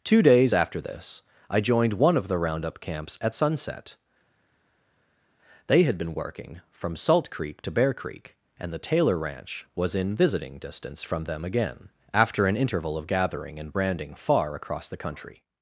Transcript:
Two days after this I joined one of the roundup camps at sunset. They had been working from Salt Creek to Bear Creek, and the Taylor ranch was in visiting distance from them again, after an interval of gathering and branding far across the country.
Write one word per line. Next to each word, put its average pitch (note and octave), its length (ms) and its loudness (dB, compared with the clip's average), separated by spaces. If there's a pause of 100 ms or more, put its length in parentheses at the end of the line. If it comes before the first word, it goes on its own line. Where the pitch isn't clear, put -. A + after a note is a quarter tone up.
Two A3 200 6
days B2+ 320 8
after E2+ 280 2
this - 420 -12 (260)
I G#2 120 2
joined A#2 320 2
one B2+ 220 4
of G2 120 -2
the F#2+ 100 0
roundup D#2+ 420 -2
camps D#2 420 -8
at A2 140 -2
sunset. - 640 -4 (1700)
They E3+ 180 6
had B2+ 120 2
been E2+ 180 -4
working - 460 -8 (100)
from E2+ 260 -6
Salt E3 340 2
Creek D2+ 320 -8
to - 80 -6
Bear B2+ 240 2
Creek, - 420 -12 (220)
and E2+ 140 -8
the E2 60 -8
Taylor C#3+ 400 2
ranch C#2+ 560 -8
was F2 200 -2
in G2 200 0
visiting E2 440 0
distance C#2+ 440 -10
from D#2+ 220 -4
them D#2 200 -6
again, F#2 460 -4 (220)
after G#2+ 340 4
an G2 100 2
interval E2 420 -2
of D#2 80 -8
gathering D#2 520 -2
and D2+ 160 -10
branding F2+ 420 -2
far D#2+ 400 0
across D2+ 340 -8
the D2+ 80 -8
country. - 460 -10 (180)